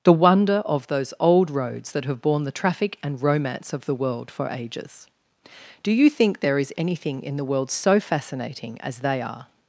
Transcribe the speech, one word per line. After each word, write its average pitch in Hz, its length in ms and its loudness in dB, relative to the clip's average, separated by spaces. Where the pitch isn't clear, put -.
the 175 100 8
wonder 190 520 4
of 143 220 -4
those 139 320 -4
old 175 320 4
roads 120 400 -6
that 139 140 -4
have 131 160 -6
borne 147 220 0
the 139 80 -4
traffic 196 520 -4
and 143 180 -6
romance 143 500 -2
of 139 140 -8
the 143 100 -2
world 123 360 -6
for - 180 -6
ages. - 580 -12
Do 202 80 0
you 277 180 6
think 220 300 2
there 139 180 2
is 139 200 -2
anything 160 440 -4
in 139 140 -8
the 143 80 -6
world 135 260 -2
so 202 300 4
fascinating 131 800 -6
as 123 180 -10
they 135 220 -2
are? 117 260 -10